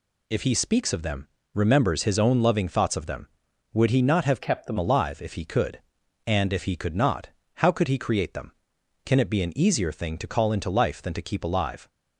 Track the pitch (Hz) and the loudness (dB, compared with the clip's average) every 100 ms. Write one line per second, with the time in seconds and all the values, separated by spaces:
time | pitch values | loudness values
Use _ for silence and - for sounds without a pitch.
0 | _ _ _ 110 135 120 - 240 - 87 | _ _ _ -2 0 0 0 0 0 -4
1 | 80 69 - _ _ 101 104 143 101 78 | -4 -8 -12 _ _ 0 4 6 4 2
2 | 110 98 110 127 117 107 90 - 92 92 | 0 2 4 4 2 2 0 0 0 -2
3 | 78 65 - _ _ _ _ 110 113 127 | -6 -10 -12 _ _ _ _ 0 2 4
4 | 127 170 139 131 - 131 - 107 87 135 | 2 2 0 -2 -2 -4 -2 -4 0 0
5 | 73 71 80 - 78 127 71 - _ _ | 0 -6 -10 -10 -4 -2 -2 -6 _ _
6 | _ _ - 104 98 92 - 87 87 85 | _ _ -2 0 2 -2 -2 -4 -4 0
7 | 131 71 - _ _ - 165 175 160 135 | 0 -2 -10 _ _ 0 0 2 -2 -2
8 | - 107 82 - - _ _ _ _ _ | -2 -2 -2 -6 -14 _ _ _ _ _
9 | - 135 104 104 87 95 196 147 82 - | 0 2 2 0 0 2 0 2 -2 -4
10 | 82 80 - - 110 104 95 101 101 - | -6 -6 -4 0 2 0 0 0 0 -2
11 | 92 85 - 98 85 92 73 - - _ | -6 -6 -6 -6 -2 -2 -4 -8 -20 _
12 | _ | _